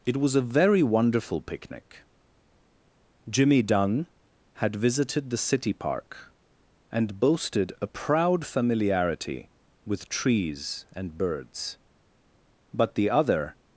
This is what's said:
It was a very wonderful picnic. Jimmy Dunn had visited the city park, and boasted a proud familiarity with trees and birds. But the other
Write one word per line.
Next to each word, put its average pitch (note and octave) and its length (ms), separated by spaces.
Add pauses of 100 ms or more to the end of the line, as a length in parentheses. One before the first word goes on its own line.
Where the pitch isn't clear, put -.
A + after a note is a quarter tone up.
It B2 120
was C#3 160
a C3 140
very F3+ 340
wonderful A2+ 600
picnic. - 600 (1300)
Jimmy C3+ 320
Dunn G#2 460 (460)
had G#2+ 220
visited B2+ 540
the A#2+ 80
city B2+ 360
park, - 600 (580)
and G#2 280
boasted A#2+ 520 (120)
a G#2 40
proud E3+ 600
familiarity F#2+ 1040 (340)
with G2+ 220
trees E2 840
and F2 260
birds. D#2 600 (920)
But A2+ 220
the G#2 160
other G#2 480 (180)